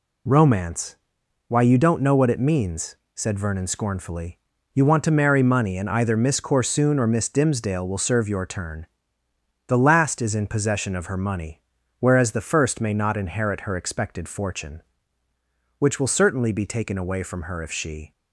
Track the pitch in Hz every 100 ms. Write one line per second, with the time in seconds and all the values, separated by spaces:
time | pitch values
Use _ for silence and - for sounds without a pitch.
0 | _ _ 110 143 156 101 87 82 - -
1 | _ _ _ _ _ 117 123 127 165 165
2 | 139 139 123 98 131 160 95 82 - -
3 | _ - 117 101 104 95 92 - 107 95
4 | - 85 85 - _ _ _ 135 139 156
5 | - 151 143 139 127 127 104 92 101 107
6 | 117 110 127 139 - 139 117 - 147 147
7 | 113 117 - 139 156 135 107 92 92 95
8 | - 120 104 98 92 - 82 78 82 _
9 | _ _ _ _ _ _ - 123 135 165
10 | 151 - 113 107 104 110 107 101 101 92
11 | 85 92 98 92 78 78 _ _ _ _
12 | 123 127 117 113 - 160 131 - 110 104
13 | 107 104 92 95 107 95 - 90 - -
14 | 104 - 82 - 98 - 76 76 _ _
15 | _ _ _ _ _ _ _ _ 143 -
16 | 131 - 196 131 117 101 101 117 107 95
17 | 90 95 90 92 82 87 78 - 82 78
18 | 76 _ _